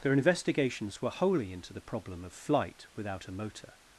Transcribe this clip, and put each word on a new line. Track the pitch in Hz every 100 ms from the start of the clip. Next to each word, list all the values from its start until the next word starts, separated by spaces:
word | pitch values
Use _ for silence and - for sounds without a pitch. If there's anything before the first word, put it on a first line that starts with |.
Their | 143
investigations | 139 143 175 - 156 131 - 104 -
were | 120
wholly | - 185 180 98
into | 90 -
the | 98
problem | - 117 95 87
of | 90
flight | - - 143 90 - - -
without | 104 95 -
a |
motor. | 95 107 - - - -